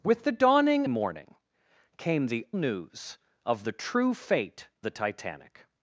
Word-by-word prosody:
With 230 +2 +3
the 290 - +2
dawning 285 +3 +6
morning 95 -10 -3 0.6
came 155 -6 0
the 115 -1 -3
news 120 - -5 0.3
of 115 -3 -1
the 110 - -3
true 245 - 0
fate - - -2 0.2
the - - -4
Titanic. - - -7
165 Hz, 135 wpm, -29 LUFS, -, 0.6 s, dawning